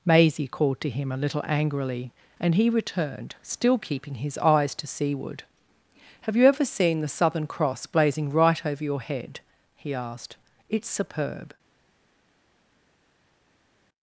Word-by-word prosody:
Maisie 160 -4 +6
called 135 0 -1
to 150 - -2
him 135 +1 -4
a 130 - -4
little 145 +2 -2
angrily, 140 -5 -2 0.3
and 170 -1 +2
he 225 +4 +5
returned, 190 -10 -3
still 245 +1 +2
keeping 145 -8 -7
his 140 +4 -6
eyes 150 -3 +4
to 150 - -6
seaward. 145 -1 -4 0.8
"Have 220 0 -3
you 255 +2 +9
ever 280 +1 +6
seen 170 -9 +1
the 150 - -3
Southern 160 -1 0
Cross 135 -6 -2
blazing 150 -2 +2
right 165 +2 +4
over 150 0 -3
your 140 -2 -2
head?" - - -7 0.3
he 145 - -7
asked. 120 -2 -8 0.3
"It's 220 -1 -2
superb!" 155 -7 -4
150 Hz, 135 wpm, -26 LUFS, 140-165 Hz, 0.8 s, you